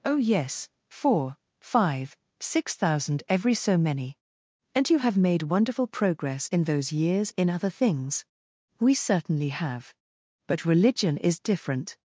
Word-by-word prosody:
"Oh 280 +1 +1
yes 205 - 0 0.2
four, 155 - 0 0.2
five, 150 - 0 0.2
six 325 -3 -2
thousand 150 -2 0
every 190 +6 +3
so 205 -4 +2
many." 140 -4 -1 0.6
"And 265 +3 +2
you 330 - +6
have 240 -7 0
made 175 -3 +3
wonderful 225 - +1
progress 155 - -2
in 175 -2 +2
those 150 -2 -1
years 180 +7 0
in 180 -2 +2
other 175 +3 -1
things?" 155 - -1 0.6
"We 255 +4 +5
certainly 160 - 0
have. 140 -5 -6 0.5
But - - -1
religion 170 - +4
is 170 -1 +1
different. 150 -11 -3
175 Hz, 140 wpm, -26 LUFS, 145-220 Hz, 0.6 s, you